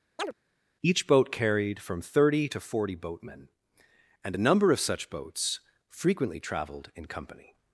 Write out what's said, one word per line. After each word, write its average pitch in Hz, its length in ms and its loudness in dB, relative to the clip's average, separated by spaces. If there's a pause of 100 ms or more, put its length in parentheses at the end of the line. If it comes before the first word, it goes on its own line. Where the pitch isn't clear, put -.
(800)
Each 175 240 2
boat 135 260 6
carried 104 500 0
from 87 200 -6
thirty 147 460 2
to 92 140 -8
forty 104 340 -4
boatmen, 85 540 -12 (760)
and 185 140 -4
a 92 40 -2
number 208 340 6
of 120 80 2
such - 280 -4
boats - 520 -8 (280)
frequently 110 520 -2
traveled 73 560 -6
in 76 80 -12
company. - 500 -14 (180)